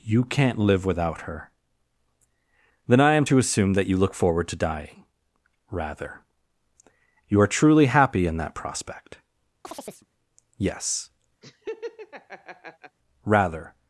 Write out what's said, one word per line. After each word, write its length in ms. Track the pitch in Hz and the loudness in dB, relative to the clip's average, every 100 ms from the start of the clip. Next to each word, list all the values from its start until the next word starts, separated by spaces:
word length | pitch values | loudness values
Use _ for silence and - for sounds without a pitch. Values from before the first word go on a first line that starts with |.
"You 200 | 110 113 | 2 0
can't 320 | 123 - 135 107 | 0 0 0 2
live 280 | 104 95 | 2 2
without 360 | 95 85 82 78 | 0 -2 -4 -6
her? 300 | - 78 - _ _ _ _ _ _ _ _ _ _ _ _ _ - | -12 -14 -18 _ _ _ _ _ _ _ _ _ _ _ _ _ 2
Then 120 | 120 | 4
I 140 | 147 | 6
am 120 | 151 | 4
to 140 | 139 131 | 4 2
assume 360 | 123 - 98 | 4 2 2
that 120 | 98 95 | 2 0
you 100 | 92 | 2
look 180 | 95 | 0
forward 340 | - 92 85 85 | 2 0 0 -4
to 80 | |
dying?" 500 | 85 82 80 76 - _ _ _ _ _ _ _ | -6 -6 -6 -12 -20 _ _ _ _ _ _ _
"Rather." 500 | 90 78 73 71 - _ _ _ _ _ _ _ _ _ _ _ | -10 -10 -10 -14 -16 _ _ _ _ _ _ _ _ _ _ _
"You 120 | 101 | 2
are 60 | 101 | 2
truly 400 | - 151 156 135 | 4 4 6 4
happy 400 | 147 131 98 87 | 4 2 0 -2
in 100 | 80 | -4
that 200 | 80 | -8
prospect?" 640 | - - - - - _ - _ _ _ _ - 320 233 - _ _ _ _ _ _ | -10 -12 -12 -14 -18 _ -20 _ _ _ _ -18 -16 -16 -20 _ _ _ _ _ _
"Yes. 540 | 95 - - - - _ _ _ - _ - 440 440 453 415 262 _ 190 - - - _ - _ _ _ | -6 -6 -8 -10 -12 _ _ _ -20 _ -16 -14 -14 -16 -20 -20 _ -20 -20 -20 -20 _ -20 _ _ _
Rather." 480 | 104 104 90 80 71 _ | 0 2 2 -4 -16 _